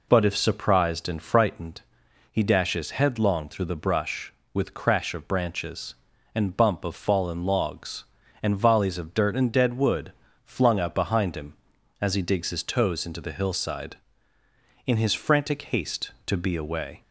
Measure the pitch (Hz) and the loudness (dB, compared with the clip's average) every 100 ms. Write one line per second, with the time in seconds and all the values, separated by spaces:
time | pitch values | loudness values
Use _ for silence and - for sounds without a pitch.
0 | _ 120 104 - - - - 95 85 80 | _ 6 6 2 -2 0 4 4 4 -2
1 | - 82 - 117 107 - 82 - _ _ | -6 -8 2 4 4 -2 -12 -12 _ _
2 | _ _ _ - 104 98 87 87 76 - | _ _ _ -2 4 2 2 -4 -6 0
3 | 143 117 104 85 73 - 87 85 95 82 | 0 2 0 0 -4 -6 -4 -2 0 0
4 | 76 - - _ _ 98 92 - - 101 | -2 -10 -12 _ _ -4 -4 -2 0 0
5 | - 82 - 95 87 - 80 82 - - | -2 -10 -2 -2 -2 -6 -10 -10 -14 -16
6 | _ _ _ 113 98 90 110 87 90 - | _ _ _ -2 -2 2 2 2 -8 -6
7 | - 98 90 85 92 95 78 78 - - | 0 0 0 -4 0 0 -2 -6 -14 -14
8 | - _ _ _ 104 98 117 113 98 90 | -18 _ _ _ -2 4 4 6 2 -2
9 | 82 - 104 107 127 123 123 123 135 82 | -2 0 2 2 0 2 0 2 0 0
10 | 73 - _ _ _ - 123 107 85 - | -6 -18 _ _ _ 2 4 4 0 -2
11 | 85 113 95 78 73 - _ _ _ _ | 0 0 0 -4 -12 -18 _ _ _ _
12 | 101 98 87 92 - 87 - - 104 82 | -2 -2 0 -2 -2 -6 -4 0 0 -2
13 | 85 82 80 76 95 87 - 71 76 - | -6 -8 -10 -4 -2 -2 -6 -8 -10 -14
14 | _ _ _ _ _ _ _ _ - 113 | _ _ _ _ _ _ _ _ -2 0
15 | 110 - - 147 143 147 - 107 78 - | 0 -2 2 2 2 -8 -4 -4 -4 -10
16 | - - - 92 92 85 78 82 71 80 | -12 -12 -4 -2 -2 -4 -4 -6 -6 -12
17 | _ | _